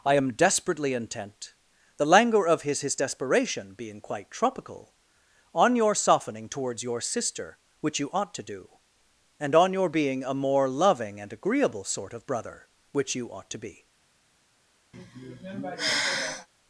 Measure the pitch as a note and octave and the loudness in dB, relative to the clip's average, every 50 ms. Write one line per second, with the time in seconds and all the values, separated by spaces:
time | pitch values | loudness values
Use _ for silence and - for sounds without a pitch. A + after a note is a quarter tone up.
0 | _ C#3 C#3+ C#3+ C3+ C3 A#2 - E3 F#3+ - - - - E3+ C#3+ D3 C#3 C3 A#2+ | _ 4 4 4 4 2 2 4 4 4 4 2 0 -2 -4 -2 -2 -2 -2 -4
1 | A#2 G2+ - A#2+ G2+ G2+ G#2 _ - - _ _ _ _ _ _ _ _ _ - | -6 -6 -8 -10 -10 -10 -12 _ -18 -18 _ _ _ _ _ _ _ _ _ -2
2 | D3 D3+ F3 G3+ A#3+ A#3+ A3 G#3 F3+ E3 E3 C#3+ - C#3+ C#3 - - C#3 - - | 4 8 8 8 8 6 4 2 4 4 2 2 2 -4 -4 -2 -2 -4 -2 -2
3 | C#3+ B2 - _ C#3+ B2+ D#3+ A#3+ C4+ - - A#2+ G2 G2 F#2+ - A#2 G#2+ G#2 G#2 | -2 -4 -2 _ -2 2 2 2 2 0 -4 -8 -8 -12 -14 -12 -12 -12 -12 -16
4 | - - A#2+ G#2+ F#2+ _ - - A3 C4 C4 - - - G#2 - - _ _ _ | -10 -10 -10 -10 -10 _ -4 0 0 0 0 -4 -14 -14 -16 -18 -18 _ _ _
5 | _ _ _ _ _ _ _ _ _ _ - E3 F#3 A#3 B3 A#3+ A3 G#3+ G3+ - | _ _ _ _ _ _ _ _ _ _ 2 4 4 4 6 4 4 4 2 2
6 | - G3 E3 C#3 - - A2 A2 A2 A2 - C#3+ C3 B2 A#2+ A2 B2 B2 A#2+ A#2 | 4 4 4 4 4 -6 -12 -12 -12 -10 -6 -6 -4 -4 -4 -6 -6 -4 -4 -4
7 | - - - A#3+ A3+ - - - F#2+ D#2+ - _ _ _ _ _ - D3+ - - | -4 -4 -4 -2 -4 -4 -6 -6 -12 -12 -14 _ _ _ _ _ -4 -4 -2 -2
8 | C#3+ - - F#3 G3+ - - - G#2+ - G2+ F#2+ F2 - - _ _ _ _ _ | -4 -2 -2 -4 -4 -4 -8 -14 -12 -12 -14 -14 -14 -20 -20 _ _ _ _ _
9 | _ _ _ _ _ _ _ _ D3+ C#3+ D3 D#3+ F3+ F#3+ F#3 F#3+ F#3+ E3+ D3 D#3+ | _ _ _ _ _ _ _ _ -2 6 6 6 6 6 4 0 0 0 2 0
10 | D3 C3+ C3 C3 C3+ B2+ C3+ C#3 C#3 C3+ C#3 C#3 C3+ C3 C3 C#3 F3 G3+ F3 A#2+ | 0 0 -2 -4 -4 -4 -4 -2 0 2 2 2 2 2 2 2 4 4 4 2
11 | A2+ G#2 G2+ G#2 G#2 G#2 A2+ - - F3+ B3 C#4+ C4 D#3 A2+ G2+ F#2+ - - - | -2 -8 -8 -12 -12 -12 -14 -6 -4 -2 0 2 0 0 -2 -6 -6 -6 -6 -6
12 | G2+ F#2+ A#2+ A#2 _ - C3 A2+ G2 F#2 E2+ E2 - _ _ _ _ _ - C#3 | -6 -10 -12 -14 _ -6 -6 -6 -6 -10 -16 -16 -20 _ _ _ _ _ -2 -2
13 | C3+ - - B2+ A#2+ - G2 F#2+ - _ - A2+ A#2 G2+ D#2 - _ _ _ _ | -2 -2 -4 -6 -6 -8 -10 -14 -12 _ -12 -12 -12 -12 -14 -16 _ _ _ _
14 | _ _ _ _ _ _ _ _ _ _ _ _ _ _ _ _ _ _ - - | _ _ _ _ _ _ _ _ _ _ _ _ _ _ _ _ _ _ -20 -20
15 | F3+ - - B2+ C3 C3 B2+ - F3+ F#3 G3+ - F#3 F3+ F3 - - - - - | -20 -18 -18 -18 -16 -16 -16 -16 -14 -12 -10 -10 -8 -10 -8 -4 -2 -2 -2 0
16 | - - - - D#5+ D#5 - - - _ _ _ _ | 0 -2 -2 -2 -4 -6 -8 -10 -14 _ _ _ _